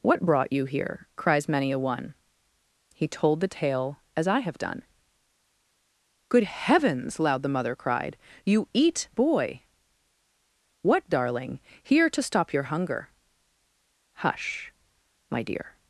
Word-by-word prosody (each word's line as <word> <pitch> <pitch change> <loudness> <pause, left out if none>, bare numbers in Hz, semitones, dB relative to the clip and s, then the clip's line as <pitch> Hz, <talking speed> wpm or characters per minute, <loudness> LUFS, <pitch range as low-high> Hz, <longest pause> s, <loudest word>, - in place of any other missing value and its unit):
"What - - +3
brought 145 -7 +3
you 135 -1 +1
here?" 140 +1 -5
cries 150 -4 +2
many 140 -3 +1
a 135 - 0
one; 130 -2 -4 0.8
He 155 - -2
told 155 0 +1
the 195 - +1
tale 140 -5 -2 0.2
as 160 +3 0
I 200 +7 +4
have - - -6
done. - - -6 1.4
"Good 245 -2 +6
Heavens!" 190 - +2
loud 135 -4 +2
the 140 - -2
Mother 130 -3 -1
cried; 120 -3 -2 0.3
"You 210 +2 +3
eat 320 +8 +3
boy! 255 +8 +1 1.2
what! 370 - +3
darling 125 +2 -1 0.2
here 320 +4 +5
To 290 - -1
stop 170 - 0
your 140 -1 +1
hunger? 155 +6 -4 1.0
Hush! - - -3 0.6
my - - -2
dear." - - -8
150 Hz, 130 wpm, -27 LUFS, 135-200 Hz, 1.4 s, Good